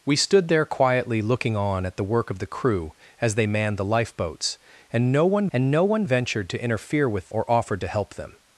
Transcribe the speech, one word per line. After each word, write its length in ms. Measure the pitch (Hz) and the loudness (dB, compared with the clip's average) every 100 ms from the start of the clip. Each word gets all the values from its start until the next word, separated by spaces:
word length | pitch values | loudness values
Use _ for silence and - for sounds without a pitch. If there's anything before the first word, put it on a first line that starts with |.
We 120 | - | 0
stood 320 | 143 - 196 170 | 0 4 4 4
there 180 | 160 | 0
quietly 560 | 151 - 131 127 120 113 | 0 2 2 2 0 -2
looking 340 | 107 127 123 | 0 0 0
on 300 | 107 101 95 | 0 0 -2
at 100 | 92 | -4
the 80 | - | -4
work 280 | 101 117 - | -2 -2 -2
of 80 | 95 | -8
the 80 | 101 | -8
crew 460 | - 135 98 80 - - - | -2 0 0 -4 -14 -20 -4
as 160 | 117 | -2
they 100 | 104 | 0
manned 320 | 107 107 107 101 | 0 0 0 -2
the 80 | |
lifeboats, 720 | 98 113 113 - 87 73 - - - - - | 0 0 -2 -4 -6 -4 -8 -8 -20 -20 -4
and 200 | 117 123 | 0 2
no 160 | 139 175 | 2 2
one 200 | 202 196 | 2 0
and 180 | 123 131 | 0 2
no 160 | 151 196 | 2 2
one 180 | 220 | 0
ventured 460 | 180 127 120 110 98 | 0 0 0 -4 -4
to 140 | 117 | -6
interfere 440 | 120 110 - 151 139 | -2 -4 -2 0 0
with 220 | 101 - | -2 -4
or 200 | 110 - | -4 2
offered 320 | 117 - 101 | 0 2 -4
to 60 | 92 | -2
help 260 | 104 98 | -4 -4
them. 240 | - 76 - _ | -8 -14 -18 _